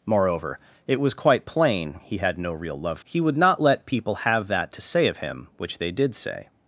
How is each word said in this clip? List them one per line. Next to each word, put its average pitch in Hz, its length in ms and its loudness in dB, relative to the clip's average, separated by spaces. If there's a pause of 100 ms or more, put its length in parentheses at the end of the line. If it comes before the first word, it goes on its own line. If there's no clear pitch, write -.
Moreover, 87 540 0 (280)
it 131 120 2
was 139 140 0
quite 135 320 2
plain 90 580 0
he 107 140 -6
had 87 200 -2
no 87 160 -4
real 78 260 -8
love 80 220 -4
he - 180 -4
would 156 160 2
not 180 240 4
let 143 260 4
people 107 300 -2
have 113 320 0
that 90 240 -2
to - 80 -14
say 170 260 2
of 90 120 0
him 65 380 -8
which - 220 -8
they 85 120 -2
did 127 240 0
say. - 340 -8 (180)